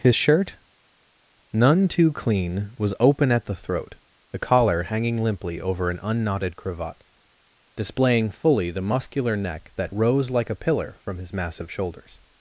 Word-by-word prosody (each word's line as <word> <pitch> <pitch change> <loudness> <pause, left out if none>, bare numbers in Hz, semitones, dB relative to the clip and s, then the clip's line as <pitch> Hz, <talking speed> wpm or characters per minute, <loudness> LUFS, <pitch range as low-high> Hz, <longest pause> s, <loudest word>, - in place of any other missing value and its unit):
His 125 -3 +6
shirt, 160 - +4 1.0
none 150 - +5
too 165 -2 +4
clean, 100 -5 -2
was 105 -2 -1
open 140 +2 +5
at 120 -2 +2
the 100 - -5
throat, - - -6 0.4
the - - -6
collar 110 -9 +3
hanging 115 +2 -1
limply 90 -6 -3
over 95 -1 -2
an 90 - -5
unknotted 100 -5 -2
cravat, 85 -4 -8 0.7
displaying 120 -4 +2
fully 135 - +2
the 95 - -6
muscular 120 +3 -1
neck 90 -6 -6
that - - -4
rose 120 +6 +2
like 120 -2 0
a - - -4
pillar - - -2
from 100 -3 -8
his 90 +1 -12
massive 85 -2 -6
shoulders. 90 -4 -8
110 Hz, 155 wpm, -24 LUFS, 90-125 Hz, 1.0 s, His